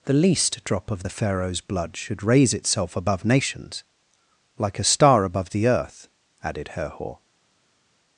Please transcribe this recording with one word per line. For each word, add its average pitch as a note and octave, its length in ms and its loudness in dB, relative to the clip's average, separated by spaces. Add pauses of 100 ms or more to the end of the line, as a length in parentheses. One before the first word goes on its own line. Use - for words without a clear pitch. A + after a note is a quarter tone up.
"The C#3 80 2
least D#3 500 2
drop - 260 -4
of F#2+ 140 -6
the F#2+ 80 -8
pharaoh's F#2 500 -2
blood E2+ 380 -6
should - 260 -10
raise A#2+ 300 4
itself - 420 -4
above F#2+ 300 -2
nations, - 580 -2 (720)
like G#2 220 -4
a G#2 60 -4
star B2+ 400 6
above F#2 240 -4
the G#2+ 180 0
earth," G#2 400 -2 (340)
added D2+ 280 -8
Herhor. - 500 -10 (1000)